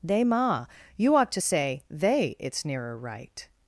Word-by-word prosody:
"They, 200 +7 +2
ma 240 - +1 0.3
you 260 +8 +4
ought 265 -4 +4
to 190 - -1
say 140 -6 0
they 215 - +1
it's - - -5
nearer 125 -6 -6
right." 115 -2 -13
190 Hz, 165 wpm, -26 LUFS, -, 0.3 s, you